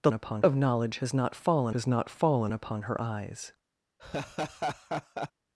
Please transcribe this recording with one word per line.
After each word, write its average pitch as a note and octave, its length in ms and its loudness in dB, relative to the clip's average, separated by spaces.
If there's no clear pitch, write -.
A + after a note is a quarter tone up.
The D3+ 80 6
upon A2 320 -2
of C#3 140 6
knowledge A#2+ 440 2
has B2+ 140 -2
not C3 220 0
fallen C3 400 0
has A#2+ 140 -2
not B2 240 2
fallen B2 420 2
upon G#2+ 320 -6
her A2 160 -4
eyes. G#2+ 540 -8